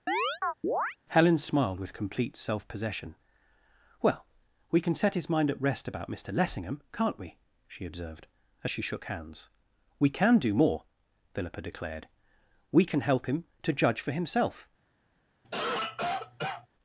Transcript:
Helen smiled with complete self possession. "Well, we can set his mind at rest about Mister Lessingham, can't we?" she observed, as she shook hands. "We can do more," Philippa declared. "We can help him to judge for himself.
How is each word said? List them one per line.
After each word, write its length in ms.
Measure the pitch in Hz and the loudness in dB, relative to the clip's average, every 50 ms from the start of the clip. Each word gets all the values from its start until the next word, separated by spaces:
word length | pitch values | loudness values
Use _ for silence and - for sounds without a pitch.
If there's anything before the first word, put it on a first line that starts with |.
| _ - - 392 466 523 587 762 784 359 285 _ - - - 240 - - - _ _ _ | _ 2 4 4 4 4 2 2 0 0 0 _ 2 2 4 4 2 0 -2 _ _ _
Helen 300 | - 165 165 175 170 147 | 6 8 8 8 6 4
smiled 420 | - - - 147 131 98 92 87 | 2 0 2 2 2 2 0 -4
with 140 | 95 - - | -6 -8 -6
complete 420 | - 107 95 - - 123 - - | -6 -6 -4 -2 -2 -2 -2 -4
self 320 | - - - 110 104 - _ | -8 -4 -4 -4 -4 -4 _
possession. 460 | - 101 110 107 92 - - 80 78 _ _ _ _ _ _ _ _ _ _ _ _ _ _ _ _ _ | -8 -6 -6 -4 -6 -6 -10 -12 -14 _ _ _ _ _ _ _ _ _ _ _ _ _ _ _ _ _
"Well, 240 | - 202 - - - _ _ _ _ _ _ _ _ _ | 0 0 0 0 -10 _ _ _ _ _ _ _ _ _
we 120 | - 170 | 0 2
can 120 | 170 170 160 | 2 2 0
set 200 | - - 202 - | 2 0 0 0
his 160 | 185 151 - | 0 -2 0
mind 200 | 170 156 156 143 | 0 2 2 2
at 120 | 135 - | 0 0
rest 260 | 127 139 117 - - - | 0 -2 -2 -2 -6 -8
about 220 | - 87 90 - | -8 -8 -6 -6
Mister 220 | 107 - - - | -6 -6 -6 -4
Lessingham, 500 | 98 160 180 175 - - 87 87 131 143 _ _ | 0 0 0 0 -2 -6 -6 -6 -8 -8 _ _
can't 260 | - - 226 214 - - | -4 -2 -2 -2 -2 -6
we?" 200 | 92 - - _ _ _ _ _ _ | -12 -14 -14 _ _ _ _ _ _
she 200 | _ - - 98 | _ -14 -10 -10
observed, 400 | 85 80 85 85 80 80 - - _ _ _ _ _ _ _ | -10 -8 -8 -10 -10 -10 -16 -18 _ _ _ _ _ _ _
as 80 | - 110 | -8 -6
she 140 | - - | -6 -4
shook 220 | - - - - - | -6 -6 -8 -8 -8
hands. 440 | - 104 85 78 80 82 - - _ _ _ _ _ _ _ _ _ _ _ | -8 -8 -8 -8 -12 -14 -16 -18 _ _ _ _ _ _ _ _ _ _ _
"We 100 | 143 139 | 0 0
can 300 | - - 185 226 247 214 | 2 2 4 6 6 4
do 140 | 143 110 101 | 4 2 4
more," 300 | 113 160 - 82 78 _ _ _ _ _ _ _ _ _ _ | 4 4 2 2 -2 _ _ _ _ _ _ _ _ _ _
Philippa 300 | _ 104 92 82 - - | _ -8 -8 -6 -8 -10
declared. 460 | 85 87 - - 90 80 78 78 - - _ _ _ _ _ _ _ _ _ _ _ _ | -10 -10 -10 -8 -8 -8 -8 -10 -12 -16 _ _ _ _ _ _ _ _ _ _ _ _
"We 120 | - 147 - | 4 4 4
can 180 | - - 147 | 4 0 -2
help 260 | 123 143 135 127 - - | 2 2 0 0 0 -2
him 160 | 127 165 - _ _ _ | -4 -4 -4 _ _ _
to 100 | - 160 | -4 -4
judge 280 | 147 - 160 123 110 - | 0 2 2 2 0 0
for 120 | - - | -6 -6
himself. 560 | 131 165 180 - - 240 226 - - - - _ _ _ _ _ _ _ _ _ _ _ _ _ _ _ _ _ - - - 480 480 - 679 679 - - - 698 698 - - - _ _ - 784 740 698 - _ _ _ | -4 -4 -6 -2 0 0 0 0 -2 -8 -20 _ _ _ _ _ _ _ _ _ _ _ _ _ _ _ _ _ -6 -4 -2 -2 -2 -2 -4 -6 -6 -4 -2 -2 -2 -4 -6 -10 _ _ -8 -6 -6 -10 -16 _ _ _